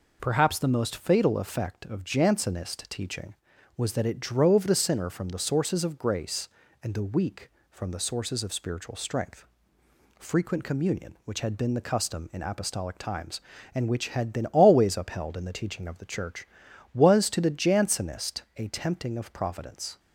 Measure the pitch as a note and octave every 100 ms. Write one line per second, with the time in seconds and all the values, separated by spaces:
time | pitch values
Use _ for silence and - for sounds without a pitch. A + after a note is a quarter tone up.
0 | _ _ C3 A#2 D#3 - C3+ A#2+ A2+ -
1 | - G3+ F3 G#2 G2 - F2+ _ - G2+
2 | F#2 B2+ F3 G#3 - F2 E2 - - -
3 | F#2+ - G2+ - _ _ _ - A#2 -
4 | A2+ B2 - B2 D#3+ G#3 F#3+ G3 - B2+
5 | F2 - F#2 F2+ - D3 D#3+ F3+ E3+ D3
6 | A#2+ F#2+ D2+ - - _ _ _ A2+ G#2
7 | G2 C3+ E3+ - - _ _ - F#2+ F2
8 | - A#2+ A2 B2 G#2 - F#2 E2+ - -
9 | - C3+ - - - _ _ _ _ _
10 | _ _ - E3+ F3+ E3+ - C#3 F3+ A#2+
11 | - - - G#2 A2+ G#2+ A#2+ A#2+ - A#2
12 | - E2+ E2 F#2 E2 G#2 G#2 G#2 F#2 -
13 | - F2+ E2 - - - - C3 A#2 A#2+
14 | - B2+ A2+ A2+ A#2 D3 G3+ D3 G#2 F#2
15 | F#2 F#2+ D#2 F2+ F2+ F2+ G#2+ - F2 E2+
16 | - - E2+ - - - - - - A#2+
17 | D#3+ G#3 - - E3 D3 E3+ G3+ G3+ -
18 | F2 A#1 - - _ - A2 - D#3+ F3
19 | B2+ A#2 G#2+ - F#2+ E2+ - - - -
20 | _